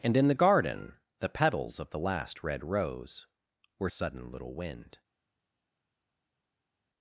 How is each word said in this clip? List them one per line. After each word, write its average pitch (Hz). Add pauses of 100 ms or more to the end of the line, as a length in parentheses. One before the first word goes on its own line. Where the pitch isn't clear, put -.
And 117
in 139
the 143
garden 92 (240)
the 87
petals 80
of 76
the 78
last 85
red 71
rose 73 (500)
were 92
sudden 67
little 64
wind. 76 (2000)